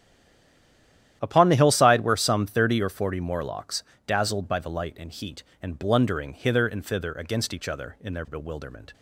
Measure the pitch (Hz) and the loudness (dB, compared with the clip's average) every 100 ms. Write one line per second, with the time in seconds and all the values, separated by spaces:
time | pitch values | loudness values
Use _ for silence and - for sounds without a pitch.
0 | _ _ _ _ _ _ _ _ _ _ | _ _ _ _ _ _ _ _ _ _
1 | _ _ 110 160 175 139 147 - 127 120 | _ _ 0 4 6 6 6 8 6 6
2 | 113 110 - 107 101 - 113 117 98 - | 4 0 2 0 0 2 2 2 -2 -2
3 | 98 92 87 87 69 50 - - _ _ | -4 -2 -4 -4 -4 -8 -8 -10 _ _
4 | - 104 107 104 90 90 85 85 85 - | -2 0 0 -4 -4 -6 -4 -6 -8 -10
5 | 87 - 98 71 _ _ 95 80 95 120 | -16 -12 -12 -12 _ _ -12 -6 0 2
6 | 120 80 71 - 127 120 117 101 - 101 | 2 -2 -6 -4 0 0 0 -4 -6 -6
7 | 82 80 82 110 - 92 - 73 62 - | -6 -10 -4 -4 -4 -8 -8 -8 -10 -12
8 | 104 85 80 78 78 78 69 58 53 - | -10 -8 -8 -10 -10 -10 -12 -16 -20 -20